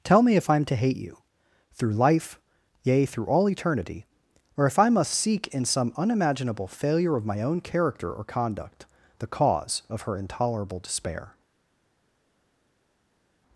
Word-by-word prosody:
Tell 205 +5 +7
me 240 -4 +6
if 170 - +2
I'm 150 -1 +4
to 140 - -1
hate 130 +2 0
you - - -13 0.5
through 115 -4 -2
life 140 +9 +2 0.4
yea 130 +2 +4
through 115 -4 -7
all 185 +4 +4
eternity 170 - -3 0.5
or 140 - +4
if 140 +7 +1
I 205 +3 +8
must 195 -10 +3
seek 215 -3 +1
in 135 -2 -4
some 120 -1 +1
unimaginable 145 - -1
failure 155 - 0
of 115 - -4
my 105 -1 -4
own 160 +9 -1
character 155 - -2
or 105 - -10
conduct 115 -2 -6 0.3
the - - -8
cause - - 0
of - - -8
her - - -5
intolerable 100 -1 -4
despair." - - -6
135 Hz, 150 wpm, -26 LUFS, 115-170 Hz, 0.5 s, I